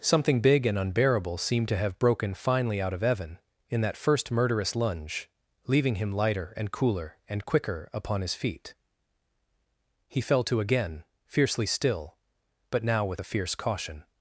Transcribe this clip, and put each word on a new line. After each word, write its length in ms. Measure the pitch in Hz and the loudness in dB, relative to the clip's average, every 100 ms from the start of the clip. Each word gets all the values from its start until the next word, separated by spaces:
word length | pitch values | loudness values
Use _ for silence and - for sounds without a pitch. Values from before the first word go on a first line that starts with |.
Something 380 | - 160 147 127 | 2 2 4 4
big 240 | 127 143 | 6 4
and 140 | 120 101 | 4 0
unbearable 580 | 95 95 135 117 87 87 | 0 2 2 2 -2 -6
seemed 300 | - 120 113 | 0 0 0
to 100 | 98 | 0
have 220 | 104 92 | -2 2
broken 340 | 123 117 101 | 2 4 -2
finally 480 | 95 - 127 120 101 | -2 0 0 0 0
out 100 | 95 | -2
of 120 | 90 | 0
Evan 340 | 113 110 80 82 _ _ _ | 0 0 -4 -12 _ _ _
in 120 | 117 | -2
that 140 | 107 | -2
first 360 | - - 143 - | 0 2 2 2
murderous 440 | 117 123 110 95 | 0 2 2 0
lunge, 540 | 120 117 85 76 - - _ _ _ - | -2 -2 -2 -8 -10 -12 _ _ _ 0
leaving 280 | 139 135 | 2 2
him 160 | 98 107 | 0 0
lighter 440 | 98 110 98 82 - | 0 0 0 -6 -6
and 140 | 107 | -6
cooler 460 | - 131 95 78 - _ | 0 0 0 -6 -14 _
and 160 | 104 | -6
quicker 420 | - 156 - 82 82 | 0 0 0 -8 -6
upon 280 | 110 - 101 | -10 -4 -4
his 120 | 92 | -2
feet. 400 | - 117 82 - - _ _ _ _ _ _ _ _ _ _ _ _ _ | -4 -4 -6 -16 -20 _ _ _ _ _ _ _ _ _ _ _ _ _
He 120 | 135 | -6
fell 240 | - 135 | 2 2
to 140 | 120 117 | 4 0
again, 440 | 104 127 92 78 - _ _ | 2 0 0 -8 -14 _ _
fiercely 400 | - 135 - 107 | 0 2 0 -2
still, 480 | - 135 92 76 _ _ _ _ _ _ | 0 0 -2 -8 _ _ _ _ _ _
but 120 | 123 | -2
now 220 | 113 113 | 0 0
with 160 | 101 92 | 0 -4
a 60 | |
fierce 320 | 92 110 90 | -4 -4 -2
caution. 500 | - 120 98 - 76 - _ | -4 -4 -4 -6 -12 -16 _